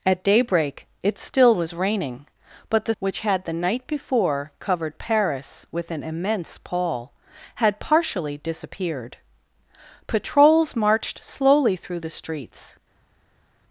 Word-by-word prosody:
At 185 -1 +2
daybreak 195 - +2 0.2
it 205 +3 0
still 250 -3 +6
was 170 -3 -3
raining, 170 - -2 0.4
but 220 -1 +2
the 225 - 0
which 195 0 -2
had 195 -4 0
the 165 - -4
night 185 +10 -1
before 185 - -1
covered 165 -5 -3
Paris 205 - -2
with 170 0 -5
an 155 - -4
immense 175 +4 -4
pall, 170 -9 -4 0.4
had 210 -3 +2
partially 185 - +1
disappeared. 160 -4 -6 0.9
Patrols 295 +7 +5
marched 220 0 +1
slowly 270 -6 +4
through 175 0 -7
the 160 -1 -7
streets. 155 -5 -9
185 Hz, 125 wpm, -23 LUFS, 160-220 Hz, 0.9 s, still